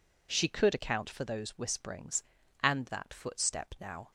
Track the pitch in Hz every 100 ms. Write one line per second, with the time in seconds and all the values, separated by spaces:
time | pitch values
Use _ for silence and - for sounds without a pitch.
0 | _ _ - - 165 - 214 - - 110
1 | 107 - 123 110 107 - 107 - - 98
2 | - - - _ _ _ 135 139 123 107
3 | - - - - - - - - 98 85
4 | -